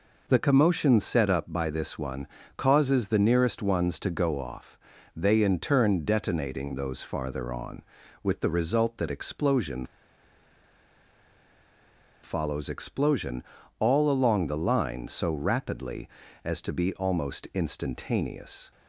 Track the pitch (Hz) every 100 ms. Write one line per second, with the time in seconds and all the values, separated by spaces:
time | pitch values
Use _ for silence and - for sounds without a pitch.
0 | _ _ _ 127 - 135 160 170 147 113
1 | - 123 101 87 - 85 82 78 76 -
2 | 71 65 73 - - - 131 143 135 135
3 | 107 104 104 123 123 - 101 92 87 -
4 | 95 82 85 71 62 57 - - - -
5 | - - 95 110 101 90 - 139 110 92
6 | 76 107 - 85 69 65 69 67 67 65
7 | - 78 65 65 62 60 53 50 - -
8 | - - 98 92 98 85 85 113 113 -
9 | 76 71 - - 143 135 80 64 64 _
10 | _ _ _ _ _ _ _ _ _ _
11 | _ _ _ _ _ _ _ _ _ _
12 | _ _ - 82 78 73 76 73 - -
13 | 147 123 71 62 - - - _ 110 143
14 | 151 139 127 107 78 76 92 123 69 60
15 | 60 - 87 76 80 123 - 67 64 57
16 | 58 - - - 82 82 - 76 90 -
17 | 95 87 71 - - 98 80 - 71 62
18 | - 113 69 50 - - - _